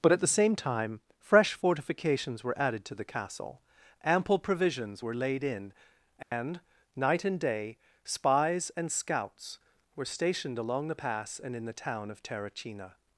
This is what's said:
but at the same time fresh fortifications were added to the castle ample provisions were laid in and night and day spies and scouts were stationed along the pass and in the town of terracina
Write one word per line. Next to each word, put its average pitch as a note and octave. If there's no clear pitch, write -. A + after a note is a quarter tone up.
but D#3+
at F3+
the F3
same G#3+
time A2+
fresh -
fortifications D3
were B2
added A#2
to -
the G2+
castle -
ample F#3
provisions C3
were A#2
laid C3
in G2+
and C3
night C#3
and F#3+
day A2
spies D#3
and E3+
scouts -
were C3+
stationed E3+
along B2+
the D#3+
pass A2
and B2+
in A#2
the A2+
town G#2+
of G#2
terracina G2+